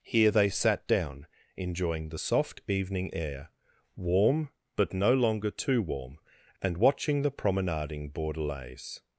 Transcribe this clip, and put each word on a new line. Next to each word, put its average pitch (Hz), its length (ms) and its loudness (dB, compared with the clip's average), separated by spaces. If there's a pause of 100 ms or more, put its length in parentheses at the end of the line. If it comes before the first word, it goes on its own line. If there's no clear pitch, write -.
Here 110 300 4
they 101 180 4
sat - 380 0
down, 71 400 0 (280)
enjoying 85 540 -2
the 80 100 -6
soft - 500 -2
evening 95 460 -2
air, 71 360 -6 (460)
warm 104 540 2 (260)
but 98 180 0
no 101 200 2
longer 110 360 0
too 127 320 0
warm, 69 360 -6 (440)
and 87 160 -2
watching 139 440 2
the 139 100 -2
promenading 78 800 -2
Bordelais. 73 920 -6 (180)